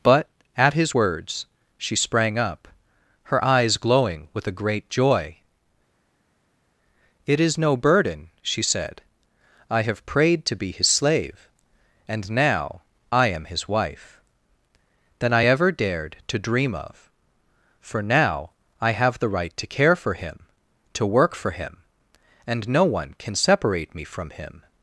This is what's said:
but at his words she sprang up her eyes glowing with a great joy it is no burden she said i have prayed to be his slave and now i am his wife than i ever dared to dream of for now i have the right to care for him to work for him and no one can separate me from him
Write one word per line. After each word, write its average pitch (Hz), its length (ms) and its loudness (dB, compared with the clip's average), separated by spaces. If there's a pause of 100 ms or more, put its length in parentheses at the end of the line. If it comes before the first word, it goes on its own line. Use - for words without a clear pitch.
but 135 260 6 (280)
at 139 160 4
his 160 240 0
words 90 540 -2 (300)
she - 180 -6
sprang 110 420 0
up 104 320 -6 (560)
her - 180 0
eyes 127 340 2
glowing 113 580 0
with 104 120 -6
a 92 120 -8
great 104 320 -4
joy 110 480 0 (1900)
it 143 140 2
is 160 180 2
no 151 200 2
burden 120 520 0 (120)
she - 200 -4
said - 400 -4 (680)
i 113 140 0
have 107 220 -4
prayed 160 420 2
to 120 80 -4
be 92 180 -6
his - 160 -2
slave 139 580 -2 (600)
and 107 200 -6
now 113 520 0 (280)
i 123 180 4
am 80 180 -4
his - 240 -10
wife 101 520 -4 (1000)
than 120 120 0
i 117 140 4
ever 135 280 4
dared 90 460 -4 (120)
to 113 100 -4
dream 120 340 -2
of - 340 -12 (720)
for - 220 -6
now 104 520 0 (280)
i 113 120 2
have 123 260 0
the 120 100 0
right 90 280 -4
to - 100 -10
care 160 280 2
for 101 200 -4
him - 320 -12 (480)
to 113 100 0
work 123 300 2
for - 160 -6
him 85 320 -12 (640)
and 117 200 -4
no 147 180 4
one 85 340 -2
can 104 160 -10
separate 101 580 0
me 78 120 -10
from 80 260 -12
him - 320 -16 (200)